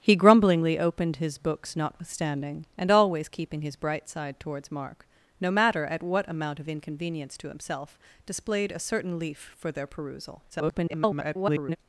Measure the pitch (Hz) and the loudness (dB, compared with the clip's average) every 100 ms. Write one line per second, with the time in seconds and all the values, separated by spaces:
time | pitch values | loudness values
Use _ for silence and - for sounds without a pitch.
0 | - 196 196 226 196 165 165 160 170 - | 6 8 10 10 8 6 4 2 0 0
1 | 170 143 160 143 160 151 - 165 151 - | -2 -2 -4 -2 -4 -4 -6 -4 -4 -6
2 | 165 - 160 143 143 151 156 - 180 208 | -14 -4 -4 -2 -6 -10 -14 -4 4 6
3 | 202 160 156 - 160 151 151 135 156 151 | 6 2 -6 -8 -6 -6 -6 -4 -4 -4
4 | - 165 143 139 156 143 - 147 135 - | -6 -10 -10 -10 -10 -10 -8 -10 -10 -14
5 | _ _ _ _ 180 202 226 214 147 165 | _ _ _ _ 0 4 4 2 -4 -4
6 | 175 185 196 160 151 143 151 151 151 147 | -2 -2 -2 -6 -6 -6 -8 -10 -10 -8
7 | 170 160 135 - 143 143 - 143 147 _ | -6 -6 -10 -12 -14 -12 -8 -8 -8 _
8 | - - - - - 208 202 - - 220 | -20 -20 -10 -8 -2 -2 -2 -6 -4 -2
9 | 180 170 165 147 - - 165 147 139 - | -2 -4 -6 -8 -16 -8 -6 -6 -8 -8
10 | 143 135 - - _ 156 156 - 170 165 | -10 -10 -14 -16 _ -2 -2 0 -2 0
11 | 208 147 151 185 196 226 143 165 | 0 0 -4 -2 0 0 -2 -6